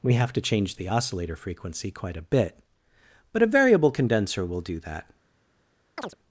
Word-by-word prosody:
We 125 Hz, -1 st, +4 dB
have 120 Hz, 0 st, +1 dB
to -, -, -1 dB
change 100 Hz, -4 st, -1 dB
the 95 Hz, 0 st, -8 dB
oscillator 95 Hz, -8 st, -2 dB
frequency 90 Hz, 0 st, -9 dB
quite 90 Hz, -2 st, -10 dB
a 80 Hz, -, -11 dB
bit, 80 Hz, -, 0 dB, 0.7 s
but 225 Hz, -, +1 dB
a -, -, +8 dB
variable 220 Hz, -, +6 dB
condenser 110 Hz, -8 st, 0 dB
will 90 Hz, 0 st, -6 dB
do 85 Hz, -1 st, -8 dB
that. -, -, -12 dB
100 Hz, 160 wpm, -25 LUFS, 90-125 Hz, 0.7 s, a